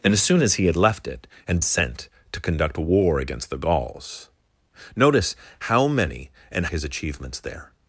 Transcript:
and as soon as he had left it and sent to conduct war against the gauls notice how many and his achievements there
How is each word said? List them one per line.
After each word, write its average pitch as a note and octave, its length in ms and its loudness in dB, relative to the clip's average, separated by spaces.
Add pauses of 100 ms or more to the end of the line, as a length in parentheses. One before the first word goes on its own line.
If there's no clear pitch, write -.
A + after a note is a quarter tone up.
and G2+ 100 6
as G#2 100 2
soon F3+ 180 4
as A2+ 140 2
he G2 100 0
had E2 100 4
left G#2 320 0
it C2 200 -12 (200)
and F2 140 0
sent C#2 480 -4 (240)
to - 80 -10
conduct D#2+ 380 -2
war E2+ 400 2
against C2+ 320 -8
the C2+ 80 -8
gauls D2+ 720 -4 (680)
notice C3 400 4 (240)
how B2+ 280 2
many D#2 420 -2 (200)
and F2 160 -2
his D2+ 200 -4
achievements C#2 540 -8
there - 360 -14 (140)